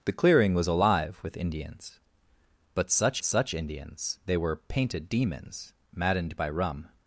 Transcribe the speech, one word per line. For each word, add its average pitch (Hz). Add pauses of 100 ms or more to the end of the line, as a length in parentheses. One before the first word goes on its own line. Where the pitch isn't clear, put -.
The -
clearing 127
was 87
alive 87
with -
Indians. 78 (720)
But 90
such -
such -
Indians! 76
They 90
were 82
painted 92
demons, - (200)
maddened 90
by 78
rum. 80 (180)